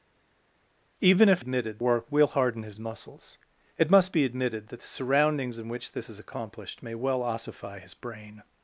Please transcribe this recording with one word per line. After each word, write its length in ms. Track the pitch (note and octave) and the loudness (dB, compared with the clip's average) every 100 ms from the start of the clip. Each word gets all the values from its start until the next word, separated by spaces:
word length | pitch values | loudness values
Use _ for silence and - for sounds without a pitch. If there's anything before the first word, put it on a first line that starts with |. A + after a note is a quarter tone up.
| _ _ _ _ _ _ _ _ _ _ | _ _ _ _ _ _ _ _ _ _
Even 280 | F#3 F#3 G#3 | 4 6 6
if 140 | F#3 | 4
admitted 420 | A#2+ B2+ A2 G#2+ | 0 -2 -2 0
work 280 | B2 A#2+ - | 2 2 2
will 180 | C#3+ D3 | 2 4
harden 360 | C#3+ B2+ A2+ | 4 0 -2
his 160 | G#2+ G#2 | -8 -8
muscles, 580 | A2+ A2 - C#3+ - - _ _ _ - | -8 -8 -12 -12 -14 -14 _ _ _ 0
it 120 | D#3 | 6
must 220 | G3 F3+ | 6 6
be 140 | E3+ C3+ | 2 0
admitted 420 | B2 B2+ A2 G#2 | 0 -2 -2 -8
that 120 | A#2+ | -12
the 80 | - | -10
surroundings 720 | - B2+ C#3 D3+ D3+ B2+ A#2 | -6 0 2 2 0 -4 -6
in 100 | A2+ | -6
which 240 | A#2+ - | -6 -6
this 160 | C3 A#2 | -8 -8
is 100 | G2+ | -12
accomplished 640 | - C3 A2 - F#2+ - | -10 -8 -8 -10 -12 -10
may 120 | A#2+ | -10
well 280 | A2+ C3 B2+ | -4 -2 0
ossify 560 | A#2+ A2+ - - G#2+ G2 | -2 -4 -6 -10 -10 -10
his 160 | F#2+ | -14
brain. 480 | - A#2+ G#2+ G#2+ G#2+ - _ | -12 -12 -10 -14 -18 -20 _